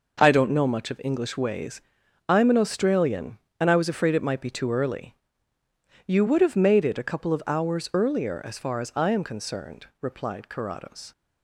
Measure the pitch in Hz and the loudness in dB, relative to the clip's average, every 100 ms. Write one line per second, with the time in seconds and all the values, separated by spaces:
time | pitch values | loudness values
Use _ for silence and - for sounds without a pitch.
0 | _ - 151 139 127 147 139 113 - 131 | _ 6 6 6 2 2 0 -2 -6 -8
1 | 135 131 120 - 123 92 87 - _ _ | -6 -4 -6 -4 -4 -4 -10 -14 _ _
2 | _ _ - 190 240 240 214 - 190 190 | _ _ 0 4 6 4 2 0 2 2
3 | 160 98 80 120 _ _ 170 170 170 - | 2 -2 -8 -14 _ _ 2 4 2 0
4 | 165 156 139 135 127 - 123 120 139 107 | 0 0 -2 -4 -6 -6 -2 0 -2 -4
5 | - _ _ _ _ _ _ _ _ _ | -12 _ _ _ _ _ _ _ _ _
6 | - 190 208 320 359 196 190 208 151 107 | 0 2 4 4 4 4 6 6 4 -4
7 | - 160 170 156 - 156 165 170 - 180 | -6 -6 -2 -4 -2 -2 -2 -4 -2 -2
8 | 240 285 120 85 113 - 139 120 120 - | 0 -2 -4 -6 -10 -10 -6 -6 -6 -2
9 | 165 220 - 107 - 104 78 69 - _ | 0 0 -4 -10 -8 -10 -10 -16 -20 _
10 | 135 - 123 98 - - 107 87 - - | -10 -6 -8 -8 -10 -8 -8 -8 -12 -18
11 | - _ _ _ | -20 _ _ _